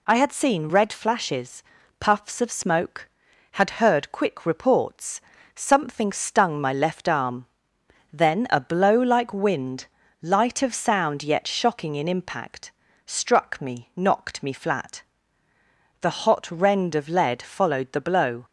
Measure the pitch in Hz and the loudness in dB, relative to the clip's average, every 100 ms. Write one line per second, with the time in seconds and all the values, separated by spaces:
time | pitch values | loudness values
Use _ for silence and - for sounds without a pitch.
0 | - 233 277 - 285 180 156 185 214 - | 2 2 2 0 0 0 2 2 2 -2
1 | 220 233 - 135 123 - _ _ _ _ | -4 -2 -4 -6 -8 -18 _ _ _ _
2 | - 208 - - 233 - - 165 - - | 2 2 0 -6 -4 -2 0 0 0 -10
3 | - _ _ _ _ - 190 - 226 151 | -20 _ _ _ _ 0 0 4 4 4
4 | - - 285 - 170 160 262 208 110 _ | 0 -4 -4 -2 -4 0 2 2 2 _
5 | - - _ - _ - - 277 285 - | -12 -12 _ -20 _ -12 2 2 2 -4
6 | 208 - - - 185 147 135 135 156 - | -4 -4 -2 2 2 2 -2 0 -2 -2
7 | 175 151 127 123 123 _ _ _ _ _ | -2 0 -2 -6 -14 _ _ _ _ _
8 | _ 151 160 170 247 143 127 170 196 226 | _ 2 2 2 0 0 0 2 4 4
9 | 254 240 240 202 202 160 131 131 - _ | 4 0 0 -2 0 0 -4 -8 -14 _
10 | _ _ 156 196 240 - 262 - - 202 | _ _ 0 2 2 0 -4 -2 0 0
11 | 160 143 147 147 - - 240 - 160 147 | 0 -4 -2 -2 -2 0 -2 -2 -8 -4
12 | 156 180 180 123 - - - _ _ _ | -2 -2 -4 -12 -12 -18 -20 _ _ _
13 | - - - 240 - - 135 120 - - | -10 -8 2 2 2 -10 -8 -10 -12 -2
14 | 190 - - - 143 131 165 135 - - | 0 0 -4 -8 -8 -6 -4 -6 -6 -16
15 | _ _ _ _ _ _ _ _ _ _ | _ _ _ _ _ _ _ _ _ _
16 | 175 - 220 - - 165 196 202 180 151 | -4 0 0 0 -2 0 2 2 0 -4
17 | 143 175 143 123 - - 185 135 131 147 | -2 -2 0 -4 -10 -2 0 0 -4 -6
18 | 151 185 135 120 123 | 0 2 0 -2 -12